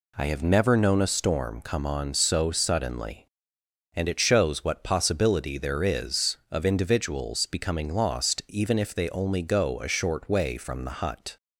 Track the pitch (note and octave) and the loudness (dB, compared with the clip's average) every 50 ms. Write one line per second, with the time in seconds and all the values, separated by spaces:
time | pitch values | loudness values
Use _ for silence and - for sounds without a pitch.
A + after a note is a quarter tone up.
0 | _ _ _ - C#2 D2 D2+ D2 D#2+ E2+ F#2 G#2 A2+ B2 B2 A2+ G#2+ G2 G2 G2 | _ _ _ -2 0 0 0 0 4 4 4 6 6 6 4 6 6 6 6 4
1 | G2 F#2+ - - - G2+ E2 C#2 B1+ A1+ A1+ A1+ - - - D2+ C#2+ C#2+ D2 C#2+ | 4 2 0 0 2 2 2 2 -2 -4 -8 -10 -8 -6 -4 -4 -2 -2 -2 -2
2 | C#2+ C#2 C#2 - - - - D#2+ D#2+ E2 E2 - - - F2 D#2 C2 B1 B1 A#1+ | -4 -2 -2 0 0 2 2 2 0 0 0 -2 0 0 0 0 -2 -4 -6 -6
3 | A1 A1 A1 - _ _ _ _ _ _ _ _ _ _ _ _ _ _ _ E2+ | -8 -10 -10 -14 _ _ _ _ _ _ _ _ _ _ _ _ _ _ _ -2
4 | E2+ E2+ E2 - - - B2 A2+ F#2 D#2 D2 - - E2 D2+ - - - F#2+ F2+ | -2 -2 0 0 2 4 4 4 4 2 0 -2 -2 -4 -4 -4 -2 -2 0 0
5 | - - F2 D#2+ G#2+ A2+ G2+ D#2+ C#2+ D2 C#2 C#2 C2+ C#2 C#2 D2 F2+ G2+ D#2+ A#1+ | 0 -2 0 2 4 4 4 2 0 -4 -8 -4 -4 -4 -2 0 0 0 0 -2
6 | - A#1 - - - - - _ _ _ - E2 D#2+ F#2+ G2 F#2 F#2+ F2 A#2 A#2 | -4 -4 -4 -2 -2 -2 -4 _ _ _ -4 0 2 2 2 2 2 2 2 0
7 | - - D2 C#2 B1 G#1+ - - - - - F2+ - G2 E2+ D#2+ D2+ D2+ D#2+ G#2 | 0 -4 -6 -6 -6 -6 -4 -4 -4 -4 -4 -6 -4 -2 -2 -2 -4 -2 -2 0
8 | A2+ F2+ B1+ B1 - - - - - - - G#2 G#2 G2 A2+ A2 G#2 - - - | 0 0 0 -2 -2 -2 -2 -4 -6 -6 -2 -2 0 0 2 0 0 -2 -2 -4
9 | F2 E2 - F#2 G2 F#2+ F#2+ F2+ E2+ E2 G2+ G#2 F2 C#2 B1 A#1+ A#1 - - - | -4 -2 -2 -2 -2 0 0 -2 0 0 2 2 2 0 -2 -4 -4 -4 -4 -2
10 | - F2+ D#2+ D2 - - G2+ G2 E2 C2+ A#1+ A#1+ - - B1+ B1+ B1+ B1+ A#1 - | 0 0 -2 -2 -2 0 0 2 2 0 -2 -6 -6 -6 -6 -6 -6 -8 -6 -4
11 | - E2 A#1+ _ _ - - _ _ _ _ | -4 -4 -6 _ _ -16 -16 _ _ _ _